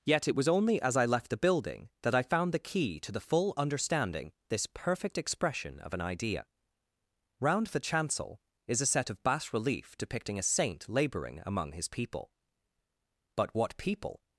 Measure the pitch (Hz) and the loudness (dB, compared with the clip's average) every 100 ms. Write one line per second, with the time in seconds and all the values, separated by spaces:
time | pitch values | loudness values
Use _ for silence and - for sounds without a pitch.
0 | - 151 - 131 139 185 220 214 127 127 | 2 2 4 2 4 4 4 2 4 4
1 | 120 120 - 113 180 175 90 55 - _ | 4 2 0 2 2 2 -2 -10 -14 _
2 | 120 127 127 170 180 160 - 196 127 78 | 2 2 4 2 2 0 -2 0 0 -4
3 | - 104 - 160 196 151 143 143 - 160 | -6 -8 2 2 2 0 -2 -2 0 0
4 | 107 78 76 _ _ 110 - - - 180 | 0 -2 -8 _ _ -4 -4 -4 -2 -2
5 | 196 - - - 170 127 - - 87 90 | -2 -4 -6 -2 -2 -2 -8 -10 -8 -4
6 | 87 90 113 87 - _ _ _ _ _ | -4 -2 -2 -4 -6 _ _ _ _ _
7 | _ _ _ _ 139 196 226 147 - 160 | _ _ _ _ 2 2 0 -2 0 0
8 | 151 - - - _ _ - 120 139 139 | 0 -4 -6 -12 _ _ -2 0 2 0
9 | 127 107 127 147 - 113 120 101 - - | 0 0 0 0 0 0 0 -2 -6 -10
10 | - 120 - 101 - - 143 76 - 117 | -6 -6 -4 -2 0 2 0 -2 -2 0
11 | 147 90 64 71 90 98 76 82 - - | 0 -2 -6 -8 -4 -2 -2 -6 -8 -6
12 | 120 76 - _ _ _ _ _ _ _ | -6 -6 -10 _ _ _ _ _ _ _
13 | _ _ _ - 101 110 113 - 185 208 | _ _ _ -2 0 2 0 -2 -4 -4
14 | - - _ | -6 -10 _